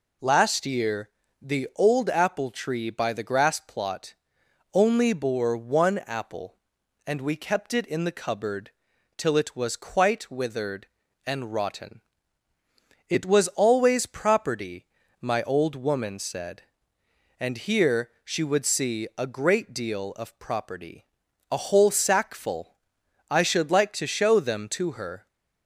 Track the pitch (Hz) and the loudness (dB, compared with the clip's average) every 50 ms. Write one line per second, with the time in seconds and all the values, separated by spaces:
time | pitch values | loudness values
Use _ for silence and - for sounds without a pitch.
0 | _ _ _ _ - 131 139 160 208 214 - - - 135 131 123 113 110 104 104 | _ _ _ _ 0 2 4 4 4 4 0 -4 -4 -4 -2 -2 -2 -2 -2 -4
1 | 104 _ _ _ _ _ _ _ - 135 143 139 131 - _ - 185 214 240 262 | -8 _ _ _ _ _ _ _ -6 -4 -4 -4 -4 -6 _ 4 4 4 4 4
2 | 233 180 156 165 180 185 - - 135 127 - - - 143 127 117 113 113 110 - | 0 0 2 2 2 2 0 -4 -6 -6 -6 -8 -6 -4 -4 -2 -4 -6 -2 -2
3 | 113 117 113 107 110 - 127 131 143 156 156 - _ - _ 123 101 98 92 - | -2 -2 -2 -4 -6 0 2 4 4 4 2 -2 _ -10 _ -6 -4 -4 -6 -8
4 | - - _ _ _ _ _ _ _ _ _ _ _ _ - 180 208 226 233 233 | -12 -20 _ _ _ _ _ _ _ _ _ _ _ _ 2 4 4 4 4 4
5 | 240 233 220 151 139 135 127 127 120 117 120 117 117 120 135 156 170 185 202 196 | 2 2 2 0 -2 -2 0 0 0 0 0 -2 -4 0 2 4 4 4 2 -2
6 | - - 117 113 - _ - - - - _ _ _ _ _ _ _ _ _ _ | -6 -6 -8 -8 -8 _ -12 -12 -12 -14 _ _ _ _ _ _ _ _ _ _
7 | _ - 147 143 131 147 156 156 - - 208 202 - _ 240 240 220 - 151 160 | _ -8 -6 -4 -4 -4 -6 -6 -4 -4 -4 -4 -4 _ -4 -4 -2 -2 -4 -4
8 | 170 175 - - - - 113 104 110 104 101 98 101 - _ _ _ _ _ _ | -4 -4 -6 -6 -6 -6 -6 -4 -4 -6 -6 -6 -10 -14 _ _ _ _ _ _
9 | _ _ _ - - 165 147 151 151 - _ 123 123 117 - - - - - 190 | _ _ _ -4 -2 2 2 2 0 0 _ -6 -4 -4 -6 -8 -12 -4 2 2
10 | 185 202 226 220 - _ 135 127 127 117 107 117 107 101 98 98 - _ _ _ | 2 2 2 -2 -8 _ -6 -6 -6 -4 -4 -6 -6 -6 -8 -10 -12 _ _ _
11 | _ _ _ _ _ 131 139 139 127 110 107 107 101 95 - - - 101 - 117 | _ _ _ _ _ -8 -6 -6 -6 -4 -4 -2 -2 -4 -6 -10 -16 -18 -18 -20
12 | _ _ _ _ _ _ _ _ _ _ _ _ _ _ _ _ _ _ _ _ | _ _ _ _ _ _ _ _ _ _ _ _ _ _ _ _ _ _ _ _
13 | _ _ 175 175 - 185 196 208 190 180 _ - 196 226 247 254 247 247 254 247 | _ _ -2 -2 2 4 4 4 4 2 _ 2 4 4 6 6 6 4 4 2
14 | - - - - - 214 220 214 - 143 120 104 104 90 87 95 _ _ _ _ | -2 -6 -10 -2 2 2 2 2 2 -2 -4 -4 -6 -10 -10 -14 _ _ _ _
15 | _ _ _ _ - 123 120 117 110 - 135 147 156 160 143 131 123 147 147 131 | _ _ _ _ -4 0 0 0 0 2 2 2 2 2 -2 -4 -2 -2 -2 -2
16 | 113 104 98 98 - - - 92 87 87 92 - _ _ _ _ _ _ _ _ | -2 -6 -8 -10 -10 -10 -8 -8 -10 -10 -12 -16 _ _ _ _ _ _ _ _
17 | _ _ _ _ _ _ _ _ 127 127 123 113 - - 220 220 175 143 120 117 | _ _ _ _ _ _ _ _ -6 -6 -6 -6 -4 -2 2 4 4 4 4 2
18 | 120 _ _ _ _ - - - 160 143 143 147 135 - - - 139 123 113 110 | -2 _ _ _ _ -8 -4 -4 -2 0 0 0 2 0 0 0 0 -2 -2 -4
19 | 110 - _ - 127 135 123 131 135 170 196 226 - - 120 120 120 110 104 98 | -6 -8 _ -6 -6 -6 -4 -2 2 2 2 2 0 -8 -10 -8 -4 -4 -4 -4
20 | 98 98 - - 113 - _ _ - - 123 110 - - 92 87 85 82 - - | -6 -8 -8 -10 -12 -12 _ _ -8 -6 -6 -6 -6 -8 -14 -12 -12 -16 -16 -20
21 | _ _ _ _ _ _ _ _ _ _ 131 147 - - 196 202 202 208 196 - | _ _ _ _ _ _ _ _ _ _ -6 -6 -2 4 6 6 6 6 4 2
22 | - - 190 196 220 _ - - - 113 87 82 - _ _ _ _ _ _ _ | 2 2 2 2 0 _ -12 -10 -6 -6 -6 -6 -10 _ _ _ _ _ _ _
23 | _ _ _ _ _ _ 143 165 180 - - 180 160 147 175 190 214 202 - - | _ _ _ _ _ _ 0 2 2 2 2 0 2 4 4 4 4 2 -2 -8
24 | 160 139 - - 202 214 226 202 143 123 110 104 104 104 - - 180 170 120 117 | -6 -6 -2 0 4 4 4 4 4 0 -4 -4 -6 -8 -6 -4 -4 -4 -4 -6
25 | 101 87 90 95 _ _ _ _ _ _ _ _ _ | -10 -10 -10 -14 _ _ _ _ _ _ _ _ _